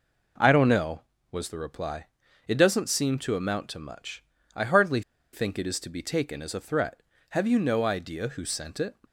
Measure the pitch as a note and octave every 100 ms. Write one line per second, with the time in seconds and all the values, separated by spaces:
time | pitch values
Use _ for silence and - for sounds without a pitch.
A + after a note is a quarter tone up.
0 | _ _ _ - B2 D3 B2+ A2+ D#2+ E2
1 | _ _ _ F2+ E2 E2 D2+ - D#2+ D2+
2 | - _ _ _ - A#2+ F3+ G#3 E3 -
3 | C#3 C3 - G2 F#2 G2+ - F2+ D2 -
4 | - - _ _ _ - A2 F#3+ G3 B2+
5 | - _ _ - G#2 F#2+ F#2 F2+ - E2+
6 | - E3 D3 C#2+ D#2 F#2+ - D3+ F#2+ -
7 | _ _ _ D#3+ G#3+ A#3+ D3+ A2+ A2+ F#2+
8 | E2+ D#2+ A#2 - E2+ - D#2+ - F#3 -
9 | _